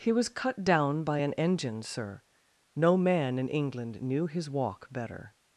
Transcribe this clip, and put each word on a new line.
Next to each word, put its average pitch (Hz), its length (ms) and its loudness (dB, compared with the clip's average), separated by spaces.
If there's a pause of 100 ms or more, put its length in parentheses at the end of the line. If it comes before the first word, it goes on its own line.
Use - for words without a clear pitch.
He 226 100 2
was 226 180 2
cut - 340 -4
down 156 400 4
by 151 160 0
an 143 160 0
engine, 151 500 0
sir. 104 400 -8 (520)
No 170 200 6
man 165 440 2
in 131 80 0
England 123 520 -4
knew 139 280 -2
his 151 200 -6
walk 131 440 -4
better. 107 420 -10 (220)